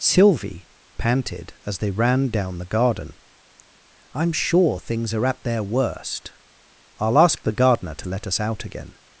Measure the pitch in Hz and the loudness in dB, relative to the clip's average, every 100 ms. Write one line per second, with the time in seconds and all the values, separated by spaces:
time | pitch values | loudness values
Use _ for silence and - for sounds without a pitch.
0 | - - 202 139 98 87 - _ _ - | 2 6 6 4 -4 -10 -16 _ _ -4
1 | 113 131 - 87 85 - - 101 104 98 | 0 0 -2 -8 -12 -12 -10 -4 -2 0
2 | 120 131 135 107 92 87 87 110 123 107 | 2 2 2 -2 -4 -6 -2 2 2 0
3 | 80 - _ _ _ _ _ _ _ _ | -8 -14 _ _ _ _ _ _ _ _
4 | _ - 170 160 - 175 165 90 - 117 | _ -4 -2 -2 0 2 2 0 -4 -4
5 | 113 113 127 - 127 117 101 120 113 - | -2 0 -2 -2 -4 -4 -2 0 0 -4
6 | - - - - _ _ _ _ _ - | -10 -12 -14 -20 _ _ _ _ _ -4
7 | 110 127 175 - - 107 127 123 87 76 | 2 6 4 4 -4 2 2 2 -2 -8
8 | 90 95 101 - 107 110 107 - - - | -6 -6 -6 -4 -4 -4 -8 -10 -14 -20
9 | _ _ | _ _